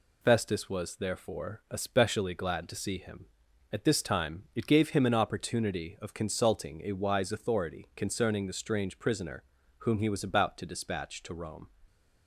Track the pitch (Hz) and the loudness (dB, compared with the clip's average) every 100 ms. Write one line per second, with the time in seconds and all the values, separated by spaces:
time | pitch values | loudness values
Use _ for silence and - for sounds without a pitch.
0 | _ _ - 117 - 104 - 92 87 - | _ _ 4 4 4 -4 -2 -6 -6 -4
1 | 95 87 - 82 87 110 _ 110 - - | -4 -4 -8 -8 -8 -10 _ -8 0 4
2 | 117 - 92 87 92 85 85 92 - 92 | 4 2 -2 -2 -2 -2 -4 -8 -6 -6
3 | - - - _ _ _ _ 104 - 151 | -8 -16 -18 _ _ _ _ 0 2 2
4 | - 98 78 85 - - - 147 156 156 | 2 0 0 -6 -8 -8 4 6 6 4
5 | 127 117 110 104 - 117 107 90 82 - | 4 4 2 -2 -2 0 0 -2 -8 -10
6 | 107 - 107 - 113 104 - 78 98 95 | -12 -4 -2 4 4 2 -4 -8 -6 -2
7 | 98 98 95 104 - 113 82 73 - - | 0 0 0 -4 0 0 0 -8 -18 -6
8 | 98 - 113 104 98 - - 107 95 - | -4 2 2 2 -2 -6 -2 -2 -2 -2
9 | 131 101 82 64 _ _ _ _ - 107 | -2 -2 -4 -10 _ _ _ _ 0 2
10 | 110 101 98 104 90 - 87 87 - 85 | 2 0 2 2 2 -2 -10 -10 -6 -6
11 | 71 - - 85 82 76 - _ - _ | -6 -12 -12 -10 -10 -12 -18 _ -20 _
12 | _ _ | _ _